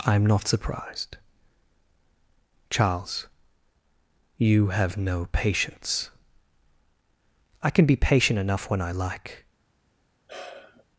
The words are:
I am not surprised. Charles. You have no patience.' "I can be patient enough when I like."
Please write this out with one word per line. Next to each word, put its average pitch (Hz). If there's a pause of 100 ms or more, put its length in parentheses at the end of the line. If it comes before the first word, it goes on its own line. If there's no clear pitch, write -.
I 107
am 104
not 107
surprised. - (1500)
Charles. 92 (1080)
You 107
have 92
no 90
patience.' - (1500)
"I 151
can 165
be 139
patient 127
enough 98
when 98
I 87
like." - (1500)